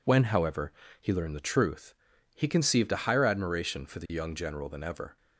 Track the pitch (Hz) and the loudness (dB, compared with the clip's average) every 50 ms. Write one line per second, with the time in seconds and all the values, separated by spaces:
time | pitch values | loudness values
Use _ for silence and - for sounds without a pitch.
0 | _ - 127 135 131 107 107 92 82 78 78 78 73 73 _ - - - - _ | _ 6 6 6 6 4 4 2 2 2 0 -4 -6 -6 _ -18 -20 -20 -20 _
1 | _ - 98 92 82 80 73 73 - - - 139 113 80 71 - - - _ _ | _ 0 0 0 0 -2 -6 -6 -6 0 2 2 2 2 0 -8 -16 -20 _ _
2 | _ _ _ _ _ _ _ - 156 147 - 170 147 - - 123 110 98 95 - | _ _ _ _ _ _ _ -4 -2 0 2 2 2 4 2 2 2 2 -2 -2
3 | - 113 117 135 139 113 101 98 95 87 87 85 87 - - 69 69 - - 87 | 0 0 2 2 2 2 2 0 -2 -2 -2 -2 -4 -4 -6 -8 -10 -10 -10 -12
4 | - - 85 80 80 82 80 78 87 78 73 73 71 73 76 71 73 85 80 71 | -8 -6 -4 -4 -4 -4 -6 -6 -6 -6 -4 -6 -8 -8 -8 -8 -8 -8 -6 -8
5 | - - - _ _ _ _ | -10 -12 -12 _ _ _ _